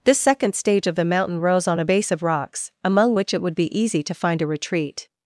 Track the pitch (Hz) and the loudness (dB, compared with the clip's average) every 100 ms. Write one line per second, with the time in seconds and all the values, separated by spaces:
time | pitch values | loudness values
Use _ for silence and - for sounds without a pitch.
0 | - 277 269 277 220 - - 202 185 170 | 4 4 2 2 -2 0 0 2 0 0
1 | 170 180 190 175 175 185 180 170 160 190 | 0 0 0 0 2 2 0 -2 2 0
2 | 208 165 170 156 139 - - _ 190 196 | 0 -2 0 -2 -4 -10 -14 _ 0 2
3 | 240 214 196 185 180 165 170 208 220 165 | 4 2 -2 -2 -2 -2 -2 0 0 -2
4 | 147 170 175 165 156 151 - 175 147 - | -4 -4 -2 -2 -2 -4 -4 -4 -4 -8
5 | - _ | -18 _